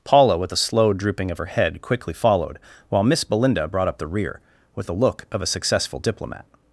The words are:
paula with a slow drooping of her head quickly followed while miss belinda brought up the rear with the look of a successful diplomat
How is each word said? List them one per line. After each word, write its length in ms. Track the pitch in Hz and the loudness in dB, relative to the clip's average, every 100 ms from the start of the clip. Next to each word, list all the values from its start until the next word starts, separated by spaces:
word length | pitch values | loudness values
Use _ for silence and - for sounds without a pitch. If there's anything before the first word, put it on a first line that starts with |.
paula 340 | - 143 127 85 | 6 6 6 4
with 140 | 92 | -2
a 60 | 87 | -4
slow 360 | - 113 110 | 0 4 4
drooping 360 | 95 104 95 92 | 2 -2 -2 -6
of 80 | 80 | -6
her 80 | |
head 360 | 85 - 85 82 | -4 0 -2 -2
quickly 320 | - 123 - | -6 -4 -4
followed 440 | 82 117 98 73 71 - - _ | 0 2 2 0 -10 -20 -20 _
while 140 | 101 | 2
miss 200 | 110 160 | 2 0
belinda 440 | - 107 131 92 78 | 0 0 2 0 -2
brought 200 | 95 92 | -2 -2
up 120 | 78 | -2
the 80 | 78 | -6
rear 340 | 98 87 - _ _ _ | -4 -4 -8 _ _ _
with 140 | - 101 | -10 -6
the 60 | |
look 320 | 90 120 - - | 0 0 0 -8
of 100 | 101 | -6
a 100 | 92 | -4
successful 480 | 90 - 101 - 67 | -4 -2 -2 -2 -4
diplomat 480 | 117 - - - - _ _ | -4 -4 -10 -12 -18 _ _